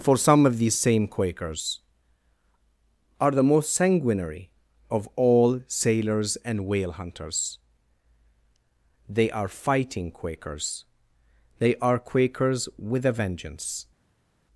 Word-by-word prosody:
For 135 -2 +4
some 150 +2 +7
of 120 -3 0
these 115 -1 +2
same 110 -1 +3
Quakers 90 -5 -4 1.4
are 145 - +4
the 135 -1 +2
most 150 +3 +4
sanguinary 105 - +1 0.4
of 110 -1 -3
all 125 0 +5
sailors 110 -3 0
and 110 -5 -5
whale 95 -3 -2
hunters. 90 -3 -5 1.5
They 110 +2 +1
are 105 -2 -4
fighting 130 -5 -2
Quakers; 80 -2 -8 0.7
they 120 +1 +3
are 125 0 +1
Quakers 130 0 0
with 125 +5 -4
a 130 - +4
vengeance. 95 - -6
115 Hz, 105 wpm, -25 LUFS, 95-130 Hz, 1.5 s, some